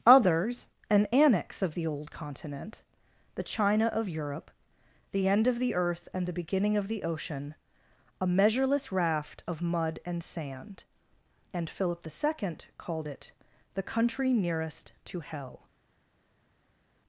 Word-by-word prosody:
Others, 235 Hz, -2 st, +7 dB, 0.2 s
an 205 Hz, -1 st, +6 dB
annex 265 Hz, -, +5 dB
of 180 Hz, -5 st, 0 dB
the 170 Hz, -, -2 dB
old 150 Hz, -1 st, -4 dB
continent, 150 Hz, +5 st, -8 dB, 0.5 s
the -, -, -3 dB
China 210 Hz, +1 st, +3 dB
of 220 Hz, -2 st, 0 dB
Europe, 155 Hz, -3 st, -5 dB, 0.6 s
the 195 Hz, -1 st, +1 dB
end 210 Hz, +5 st, +5 dB
of 240 Hz, -1 st, +2 dB
the 250 Hz, 0 st, +1 dB
earth 175 Hz, -1 st, 0 dB
and 185 Hz, -1 st, -1 dB
the 180 Hz, -, -3 dB
beginning 190 Hz, +5 st, +1 dB
of 200 Hz, -1 st, 0 dB
the 220 Hz, -1 st, -3 dB
ocean, 155 Hz, -3 st, -4 dB, 0.7 s
a 185 Hz, -, +1 dB
measureless 250 Hz, +8 st, +3 dB
raft 165 Hz, -5 st, 0 dB
of 170 Hz, -2 st, -5 dB
mud 170 Hz, -2 st, 0 dB
and 175 Hz, -1 st, -3 dB
sand; 155 Hz, +2 st, -4 dB, 0.7 s
and 170 Hz, -3 st, -3 dB
Philip 175 Hz, -3 st, -2 dB
the 160 Hz, -, -8 dB
Second. 215 Hz, -, -2 dB
called 160 Hz, -3 st, -5 dB
it 145 Hz, -, -7 dB, 0.4 s
the 195 Hz, -, -1 dB
country 240 Hz, +5 st, +1 dB
nearest 165 Hz, -7 st, -1 dB
to 175 Hz, -, -5 dB
hell. 140 Hz, -3 st, -9 dB
180 Hz, 140 wpm, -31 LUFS, 160-210 Hz, 0.7 s, Others